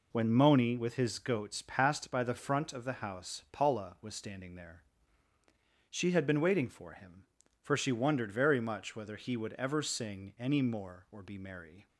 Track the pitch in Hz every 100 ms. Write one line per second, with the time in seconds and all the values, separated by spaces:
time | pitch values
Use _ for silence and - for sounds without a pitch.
0 | _ 117 113 117 147 139 120 123 117 -
1 | 120 - - 113 104 - - - 135 147
2 | - 131 120 120 - 139 135 135 120 123
3 | 104 92 87 - _ - 143 117 92 95
4 | 107 - 110 95 90 87 85 85 _ _
5 | _ _ _ _ _ _ _ _ _ -
6 | 175 175 147 147 170 196 127 - 87 -
7 | 92 90 - _ _ _ - 143 - 113
8 | 139 143 110 104 143 131 113 104 - 113
9 | 104 104 - 120 110 - 131 151 143 -
10 | 110 98 98 - 123 147 127 113 95 90
11 | _ 107 95 101 95 92 80 90 _